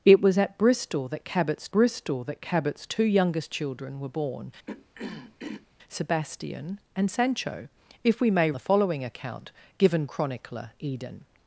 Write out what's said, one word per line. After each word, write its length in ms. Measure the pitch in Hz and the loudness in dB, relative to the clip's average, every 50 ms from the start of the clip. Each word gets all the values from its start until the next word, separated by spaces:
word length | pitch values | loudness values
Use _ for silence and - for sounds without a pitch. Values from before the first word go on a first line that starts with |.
| _ | _
It 160 | 202 190 196 | 10 10 10
was 160 | 196 196 180 202 | 8 2 4 4
at 180 | 202 - - | 0 0 0
Bristol 500 | - 208 240 254 - - _ - 147 131 123 | 2 2 2 2 2 -2 _ -4 -6 -4 -6
that 160 | 156 - _ | -8 -10 _
Cabot's 440 | - - 185 160 147 151 - - - | -4 -2 0 0 0 -2 -6 -8 -2
Bristol 520 | - 202 233 233 - - _ - 143 123 123 | 2 2 2 2 2 -6 _ -4 -4 -4 -4
that 160 | 117 - _ | -8 -10 _
Cabot's 460 | - - 180 165 139 147 139 - - | -6 -2 -2 0 0 0 -6 -6 -12
two 160 | _ - - 202 | _ -2 0 0
youngest 480 | 220 196 196 180 175 156 160 147 - | 2 4 4 2 2 0 -2 -6 -6
children 480 | - - 156 139 127 120 135 135 139 139 | -8 -6 -6 -6 -6 -8 -10 -12 -10 -8
were 100 | 139 135 | -10 -6
born, 440 | - 160 151 135 123 - 127 127 - - _ - - - _ _ _ - - - - - - - _ _ - - - - _ _ _ _ - _ | -6 -4 -4 -4 -6 -8 -12 -14 -16 -16 _ -14 -14 -14 _ _ _ -12 -12 -12 -12 -12 -16 -18 _ _ -12 -12 -12 -14 _ _ _ _ -20 _
Sebastian 920 | - - 165 - 170 160 147 - - _ - 147 - - 139 165 202 202 _ _ _ | -10 -8 -4 -2 -2 -2 -2 -6 -10 _ -10 -10 -10 -10 -10 -10 -10 -12 _ _ _
and 160 | 190 196 196 | -2 -2 -2
Sancho, 580 | - - 240 262 254 - - - - 80 - - _ _ _ _ - _ _ | 0 0 0 0 0 -4 -6 -6 -8 -8 -12 -16 _ _ _ _ -20 _ _
if 160 | 233 214 - | 0 2 4
we 100 | 247 226 | 2 4
may 220 | 196 180 165 160 | 4 4 4 2
the 140 | 143 127 - | 0 -2 0
following 400 | - 196 202 208 185 160 139 127 | 2 4 4 4 2 0 -4 -6
account 480 | 117 _ - - 127 113 113 123 - _ - - _ _ | -8 _ -10 -10 -10 -10 -10 -14 -16 _ -20 -20 _ _
given 300 | _ 196 185 170 165 147 | _ 4 4 4 2 -2
chronicler 640 | 131 - - 156 135 127 117 - - 123 113 120 113 _ _ | -4 -2 -4 -4 -2 -4 -8 -12 -12 -12 -12 -12 -12 _ _
Eden. 480 | - 143 131 120 131 - - - 139 _ _ _ _ | -8 -8 -8 -8 -10 -12 -14 -16 -20 _ _ _ _